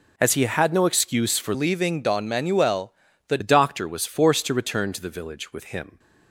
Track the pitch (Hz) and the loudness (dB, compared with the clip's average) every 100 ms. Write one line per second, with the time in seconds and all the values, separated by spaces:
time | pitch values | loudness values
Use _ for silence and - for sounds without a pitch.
0 | _ _ 123 139 120 151 160 175 143 - | _ _ 0 2 0 2 2 4 2 0
1 | - 123 113 - - 117 156 180 175 165 | -2 0 0 -2 -4 -2 -2 -2 -2 -2
2 | 120 104 107 117 156 196 135 95 95 _ | -2 -2 -2 -4 0 2 2 0 -6 _
3 | _ _ _ 139 104 143 139 - 87 82 | _ _ _ -4 4 4 4 -2 -8 -6
4 | - - 160 147 - 123 - 113 101 92 | -6 2 4 4 -2 -4 -2 -4 -4 -6
5 | 92 87 80 76 - 78 - 90 76 _ | -10 -10 -12 -12 -12 -14 -10 -12 -12 _
6 | _ _ _ | _ _ _